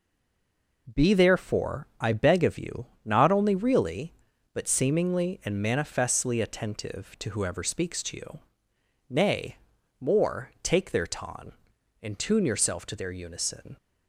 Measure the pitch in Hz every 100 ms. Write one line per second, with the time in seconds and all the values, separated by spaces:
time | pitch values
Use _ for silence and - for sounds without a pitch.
0 | _ _ _ _ _ _ _ _ - 127
1 | 170 196 180 180 - 98 - 143 - _
2 | 117 113 139 180 127 - - - 123 _
3 | - 107 151 202 208 190 247 269 87 87
4 | 160 _ _ _ _ 117 - - 131 160
5 | 180 180 175 - - 101 107 131 147 -
6 | 123 - 127 117 101 - 110 104 - -
7 | - - 107 101 92 87 87 - - -
8 | - - - - _ _ _ _ _ _
9 | _ 127 196 123 - - _ _ _ _
10 | 127 208 143 - 131 _ - 180 - 101
11 | 85 - 98 - - - _ _ _ _
12 | 107 101 - 220 165 98 - 85 - 104
13 | 92 92 87 85 - - - 127 _ _